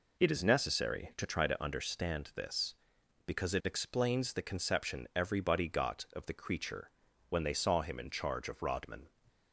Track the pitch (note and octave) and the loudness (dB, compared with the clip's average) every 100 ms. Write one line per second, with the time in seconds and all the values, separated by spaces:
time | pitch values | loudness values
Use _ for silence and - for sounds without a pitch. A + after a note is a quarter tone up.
0 | _ _ F3+ D#2+ F#2 C#3 - - A1+ - | _ _ 4 4 6 6 4 0 0 -2
1 | - - - - D2+ - D2 C2+ - - | -6 -8 -4 2 2 2 0 -2 -4 -4
2 | F2 D2+ C#2+ - G1+ - - - _ _ | -2 -2 -4 -8 -6 -4 -4 -8 _ _
3 | _ _ - F2+ F2+ F#2 F#2 - - B2 | _ _ -6 -2 0 0 -2 -4 -4 0
4 | B2 B2 B2+ - - F#2+ - F#2 - C2+ | 2 2 0 -4 -4 -4 0 0 0 -6
5 | A#1+ F2+ F2+ G2+ F#2 F2 E2 D2+ B1 - | -2 0 2 2 4 2 2 0 0 -2
6 | - F2 - - - F2+ - - - _ | -8 -8 -8 -8 -4 -4 -2 -8 -10 _
7 | _ _ _ E2+ D2 D2 G#2 E2+ D#2 B1 | _ _ _ 0 2 2 4 4 2 -6
8 | C2 - D2 B1+ C#2 C#2+ C#2+ C2 - A1+ | -6 -4 -2 -2 -6 -4 -2 -2 -4 -12
9 | - _ _ _ _ | -14 _ _ _ _